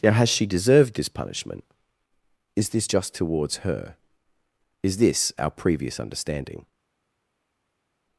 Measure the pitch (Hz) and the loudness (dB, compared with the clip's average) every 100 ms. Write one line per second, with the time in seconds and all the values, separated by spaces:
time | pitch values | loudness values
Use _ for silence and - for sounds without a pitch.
0 | 107 110 117 - 104 90 107 143 131 104 | 4 4 4 2 0 0 6 6 6 0
1 | 69 - 52 50 50 50 _ _ _ _ | -6 -8 -8 -10 -10 -14 _ _ _ _
2 | _ _ _ _ _ - 101 113 - 98 | _ _ _ _ _ -4 -2 -2 0 0
3 | 92 - 82 80 73 - 98 57 50 - | -2 -4 -2 0 -2 -4 -4 -6 -8 -18
4 | _ _ _ _ _ _ _ _ 95 95 | _ _ _ _ _ _ _ _ -2 4
5 | 107 - - - 73 - 95 78 64 - | 4 4 -4 -2 -4 -2 -2 0 -4 -8
6 | 53 - - 73 67 50 - _ _ _ | -10 -8 -6 -6 -8 -14 -18 _ _ _
7 | _ _ _ _ _ _ _ _ _ _ | _ _ _ _ _ _ _ _ _ _
8 | _ | _